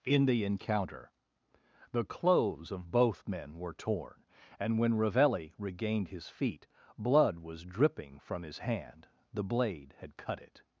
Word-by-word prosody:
In 140 +1 +5
the 120 -4 +3
encounter 100 0 -2 0.8
the 120 -1 +1
clothes 105 - +2
of 90 -3 -7
both 115 -3 +3
men 75 +2 -6
were 85 -2 -7
torn, - - -4 0.3
and 110 +1 0
when 115 0 +4
Ravelli 110 - +3
regained 100 +1 -2
his 90 -2 -10
feet - - -3 0.3
blood 130 - +5
was 80 0 -11
dripping 90 - +1
from 85 - -7
his 75 -3 -10
hand. - - -5 0.2
The 105 -4 -3
blade 95 - -1
had - - -15
cut - - -5
it. - - -22
100 Hz, 150 wpm, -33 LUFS, 85-120 Hz, 0.8 s, In